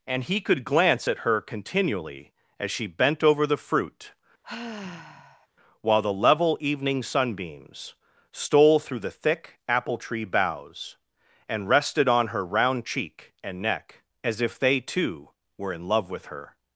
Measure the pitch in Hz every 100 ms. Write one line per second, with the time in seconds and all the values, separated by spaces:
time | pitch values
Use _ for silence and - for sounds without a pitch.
0 | - 127 123 202 - 151 113 143 180 123
1 | - 113 120 107 - 107 - 190 190 98
2 | 78 69 73 _ _ _ 104 - 107 80
3 | 127 156 156 147 147 147 - 151 90 _
4 | - _ _ _ - 233 233 214 190 170
5 | 156 147 139 _ _ _ _ _ 107 107
6 | 104 98 120 151 165 151 143 143 135 135
7 | 120 143 127 98 87 71 67 - - -
8 | _ _ _ - - 147 151 156 - 123
9 | 92 - 151 175 - _ - 123 139 117
10 | - 113 104 104 92 76 73 - - -
11 | _ _ _ _ - 110 98 135 - -
12 | 131 120 110 107 90 104 127 127 113 139
13 | 90 - - _ 104 92 110 85 - -
14 | _ _ 123 107 117 - 131 135 - -
15 | 151 78 71 _ _ - 98 85 90 110
16 | 92 90 - 73 71 _ _